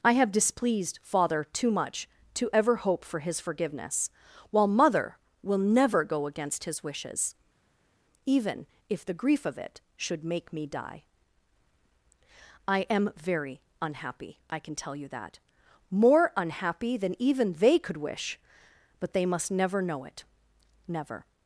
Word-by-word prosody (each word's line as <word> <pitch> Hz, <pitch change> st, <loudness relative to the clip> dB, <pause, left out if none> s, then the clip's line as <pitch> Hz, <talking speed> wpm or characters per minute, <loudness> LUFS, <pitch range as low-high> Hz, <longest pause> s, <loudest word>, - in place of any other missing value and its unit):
I 235 Hz, -, +8 dB
have 255 Hz, -4 st, +5 dB
displeased 215 Hz, -2 st, +2 dB
father 165 Hz, -5 st, +2 dB
too 235 Hz, -, 0 dB
much 220 Hz, -, -2 dB, 0.2 s
to 240 Hz, -2 st, -1 dB
ever 220 Hz, +2 st, +5 dB
hope 185 Hz, -5 st, -1 dB
for 170 Hz, -, -5 dB
his 165 Hz, +1 st, -3 dB
forgiveness, 160 Hz, -4 st, -2 dB, 0.4 s
while 210 Hz, -1 st, +5 dB
mother 275 Hz, +10 st, +5 dB, 0.3 s
will 200 Hz, 0 st, +1 dB
never 220 Hz, -, +5 dB
go 150 Hz, -2 st, -2 dB
against 145 Hz, 0 st, -4 dB
his 165 Hz, -3 st, -5 dB
wishes, 150 Hz, -2 st, -3 dB, 0.9 s
even 265 Hz, -8 st, +1 dB, 0.2 s
if 210 Hz, -4 st, -4 dB
the 185 Hz, -, -5 dB
grief 285 Hz, -, +2 dB
of -, -, -4 dB
it -, -, -12 dB
should 165 Hz, -3 st, -4 dB
make 170 Hz, 0 st, -5 dB
me 155 Hz, -2 st, -6 dB
die. 140 Hz, -, -9 dB, 1.6 s
I 195 Hz, 0 st, +3 dB
am 205 Hz, -2 st, +2 dB
very 150 Hz, -7 st, -3 dB, 0.2 s
unhappy, 145 Hz, -6 st, -8 dB
I 160 Hz, -, -5 dB
can 155 Hz, 0 st, -11 dB
tell 140 Hz, -1 st, -7 dB
you 145 Hz, -1 st, -10 dB
that, -, -, -12 dB, 0.5 s
more 255 Hz, -, +7 dB
unhappy 175 Hz, +6 st, -2 dB
than 190 Hz, -5 st, -3 dB
even 245 Hz, -6 st, +2 dB
they 220 Hz, -, +7 dB
could -, -, -8 dB
wish, -, -, -5 dB, 0.6 s
but 180 Hz, -, -6 dB
they 185 Hz, -2 st, +2 dB
must 175 Hz, -1 st, 0 dB
never 190 Hz, +1 st, +1 dB
know 155 Hz, -7 st, -4 dB
it, -, -, -15 dB, 0.6 s
never. -, -, -7 dB
185 Hz, 150 wpm, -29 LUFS, 160-220 Hz, 1.6 s, I